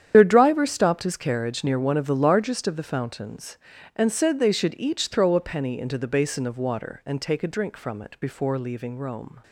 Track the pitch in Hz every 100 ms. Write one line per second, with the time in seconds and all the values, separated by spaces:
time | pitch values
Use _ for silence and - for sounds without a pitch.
0 | _ 214 190 226 277 311 285 - 185 170
1 | 185 - 143 120 117 123 143 131 131 147
2 | 143 135 147 196 220 247 - 160 151 135
3 | 120 - 110 113 - - - - - -
4 | 220 - 320 277 226 196 170 - 277 -
5 | - - 185 175 175 160 131 123 127 131
6 | 127 143 143 - 123 120 127 113 - -
7 | - 139 - 151 170 214 202 - 131 104
8 | - - 139 - 135 135 123 120 120 123
9 | 135 113 117 120 _